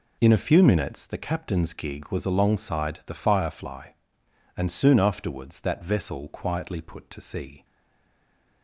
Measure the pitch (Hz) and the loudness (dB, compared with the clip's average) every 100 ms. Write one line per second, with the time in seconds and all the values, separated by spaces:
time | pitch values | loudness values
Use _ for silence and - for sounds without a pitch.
0 | _ _ 113 110 - 165 180 85 69 - | _ _ 4 4 6 6 8 6 0 -8
1 | - - - 160 - 92 80 - 76 71 | -10 -10 -6 -8 -2 0 0 -4 -8 -8
2 | 73 92 95 92 101 107 - 78 76 78 | -6 -4 -2 2 2 0 -2 -2 -4 -6
3 | - - 117 101 80 - 71 67 - _ | -12 -4 0 2 0 -6 -12 -12 -18 _
4 | _ _ _ _ _ - 90 - 135 127 | _ _ _ _ _ -4 0 4 6 6
5 | 101 - - 65 67 - 92 71 85 104 | 4 0 -8 -8 -12 -8 -6 -6 -2 -2
6 | - 71 73 - 92 87 - 85 - 78 | -2 -8 -10 -8 -4 -4 -6 -10 -10 -18
7 | _ - - 90 67 71 _ _ _ _ | _ -10 -8 -6 -8 -16 _ _ _ _
8 | _ _ _ _ _ _ | _ _ _ _ _ _